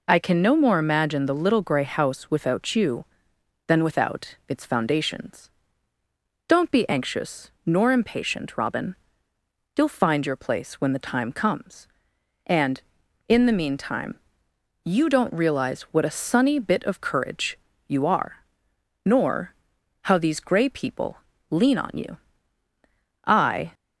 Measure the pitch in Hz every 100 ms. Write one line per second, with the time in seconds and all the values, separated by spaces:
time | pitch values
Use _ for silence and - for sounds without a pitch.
0 | - 180 - 175 196 311 269 175 156 151
1 | 156 147 135 139 180 220 180 147 139 -
2 | 143 131 - 151 131 120 - 226 180 120
3 | - _ _ _ _ _ - 165 160 147
4 | 117 - - - _ 131 - 120 113 156
5 | - - - - - _ _ _ _ _
6 | _ _ _ _ - 339 339 254 - 139
7 | - - - - - _ - 170 240 254
8 | 214 - - - - - 110 120 - -
9 | _ _ _ _ _ _ _ - 302 -
10 | 175 147 143 131 - 110 - - 135 135
11 | - 127 117 - 220 180 - - - _
12 | _ _ _ _ - 170 139 131 _ _
13 | _ _ - 233 247 208 151 139 - -
14 | - - _ _ _ _ _ _ 165 202
15 | 320 269 240 165 165 143 131 - - 160
16 | - - - 240 262 294 208 233 - 190
17 | - 139 - - - - _ _ _ 139
18 | 151 190 - - _ _ _ _ _ _
19 | 190 254 156 - 185 _ _ _ _ _
20 | - 185 160 151 - 190 269 - - -
21 | - - _ _ _ 160 262 214 - 76
22 | - - _ _ _ _ _ _ _ _
23 | _ _ - 208 135 95 165 _ _ _